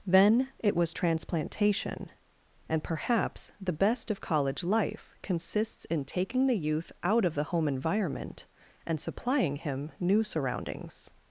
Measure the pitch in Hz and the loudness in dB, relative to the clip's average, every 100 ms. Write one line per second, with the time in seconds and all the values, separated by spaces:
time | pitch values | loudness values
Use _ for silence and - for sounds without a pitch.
0 | 196 185 202 233 262 - 214 - 165 - | 6 6 8 6 2 0 0 2 0 2
1 | 170 160 - 165 - - 208 196 - - | 0 0 0 -2 -2 0 2 2 -4 -6
2 | - - _ _ _ _ - 160 - 160 | -10 -14 _ _ _ _ -2 -2 0 -4
3 | - 233 127 - - - 185 156 196 240 | 0 0 0 -2 -6 -4 -6 0 0 0
4 | - 202 - 156 139 131 175 220 156 - | -4 -6 0 0 0 -2 0 0 0 -4
5 | - _ - 170 - 208 220 - - 165 | -16 _ -2 -2 0 0 0 -4 -2 -2
6 | 135 185 190 254 269 220 151 151 - - | -2 -4 -2 0 2 2 0 -2 -4 -6
7 | 175 233 185 156 147 170 156 135 160 208 | 0 2 2 0 0 0 0 0 0 0
8 | 180 135 - - - _ - _ - 160 | -2 -4 -6 -10 -16 _ -20 _ -4 -2
9 | - - 240 285 160 143 156 135 147 - | -2 -4 -2 2 0 0 -4 -4 -6 -4
10 | 175 208 214 156 135 117 - - 160 - | 2 2 2 -2 -2 -2 -4 -6 -6 -8
11 | - - _ | -10 -14 _